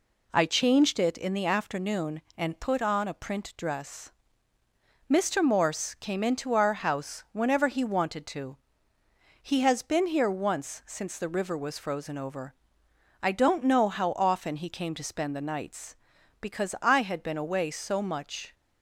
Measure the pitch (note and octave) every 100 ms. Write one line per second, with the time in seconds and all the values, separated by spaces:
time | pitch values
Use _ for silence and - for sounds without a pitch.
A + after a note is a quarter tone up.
0 | _ _ _ D#3 E3 - B3 C4 D4 -
1 | E3+ - F#3 G3 F3+ G3+ - F#3+ F#3+ G#3
2 | D#3 D#3 _ - E3 E3 - C4 A3 G3+
3 | G#3 - - G3+ - - E3 C#3+ C#3+ -
4 | - _ _ _ _ _ _ _ _ _
5 | _ D4 - G4 D#4 G#3 D#3+ D#3 - -
6 | - G3 A3 B3+ C4 A3+ G#3 G#3 F3 C#3+
7 | - - - G#3 A#3+ C#4 C#4 C4 A#3+ F#3+
8 | E3 D#3+ - D3+ C3+ C#3 _ _ _ _
9 | _ _ _ _ - C#4 C4+ B3 - D#4
10 | F#4 D#4+ A3+ F#3+ G3+ E3 - - - -
11 | F#3+ - E3+ F3+ F#3 D#3+ C#3+ - - C#3+
12 | C#3+ C#3+ C3+ C#3 C3+ _ _ _ _ _
13 | _ _ F#3+ F#3+ C4 F4+ B3+ C4 G#3+ G3
14 | F3+ - F#3+ F#3 E3 D3 E3+ - E3+ D#3
15 | D3 - D3 C#3+ D3 D3+ G#2+ - - -
16 | _ _ _ _ G#3 - G3 - A3+ C4+
17 | G3 E3+ E3 D#3 D3+ F#3+ D#3 - - G3
18 | G3+ D3+ D3 - - _ _ _